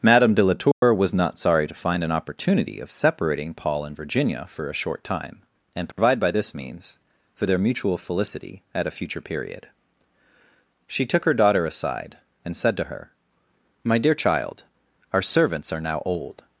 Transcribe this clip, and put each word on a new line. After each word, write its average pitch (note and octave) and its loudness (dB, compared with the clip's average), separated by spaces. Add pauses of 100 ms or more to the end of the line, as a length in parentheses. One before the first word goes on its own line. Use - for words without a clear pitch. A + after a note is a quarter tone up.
Madame A#2 8
de G#2 4
la F#2 4
Tour B2 4
was F#2 0
not F2+ 0
sorry D#2+ 2
to - -12
find F2 -2
an D#2+ -2
opportunity E2 -2
of - -12
separating D#2+ 0
Paul D2 -4
and D2 -12
Virginia D2+ -4
for D2+ -8
a D2+ -6
short - -6
time, - -8 (320)
and F2+ -4
provide A#2+ 2
by F#2 2
this G#2 -2
means, - -14 (380)
for - -2
their F#2 2
mutual G2+ 0
felicity - -6 (100)
at F2 -2
a D#2 -8
future E2 -8
period. G1+ -8 (1200)
She - -2
took E3+ 0
her D#3 4
daughter G2+ 4
aside, C2+ -6 (260)
and F2 -6
said A2 0
to E2+ -4
her, - -14 (720)
"My A#2 2
dear D3 2
child, C2+ -2 (500)
our F#2+ 4
servants F#2+ 0
are D#2+ -4
now D#2 -4
old. E2 -6 (180)